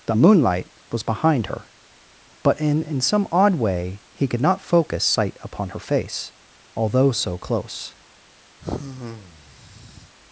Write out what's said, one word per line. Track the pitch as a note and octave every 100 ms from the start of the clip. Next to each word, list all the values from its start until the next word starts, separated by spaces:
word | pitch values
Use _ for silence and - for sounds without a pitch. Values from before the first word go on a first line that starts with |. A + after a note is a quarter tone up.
| -
The |
moonlight | A2 E3 G#3 A2 F2+ - _ _
was | A#2+
behind | - A2 D#3+ C#3+
her, | G2+ - - _ _ _ _ _ _ _
but | D3 -
in | D3+ D3
in | D3+ C#3
some | - G#3+ G3
odd | F3+ G3+ E3+
way | A2 F2+ F2+ F#2+ _
he | - C3+
could | A#2+
not | D3 -
focus | - F3 D#3 -
sight | - - G2+ -
upon | - - G2
her | G#2
face, | - C#3+ - - - _ - _ _ -
although | A2 B2+ C3+
so | A#2 - F2+
close. | - A2+ - - - - _ _ _ _ _ _ - - C#3 B2+ A#2 A2+ F#2 D#2 - - - - - - - _ -